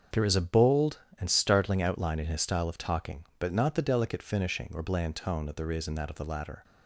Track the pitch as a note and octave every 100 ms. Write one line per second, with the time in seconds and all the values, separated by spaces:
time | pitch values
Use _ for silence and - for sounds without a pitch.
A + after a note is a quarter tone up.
0 | _ A2 G#2 F#2 F2 A2+ B2 C#3 D3+ -
1 | - - F2+ - - G2 F#2+ F#2+ F2+ F#2
2 | F2 D#2 D#2 D#2+ - F2+ E2+ - - E2
3 | - D2+ - _ F2 F#2+ C#3+ - C#3 B2
4 | A2+ A2 - G#2 F2+ - - D#2+ E2 F2+
5 | E2 D#2 - E2 D2 D2 D#2+ D#2+ D#2 D#2
6 | D2+ D2+ D2+ D2+ D2+ C2+ - _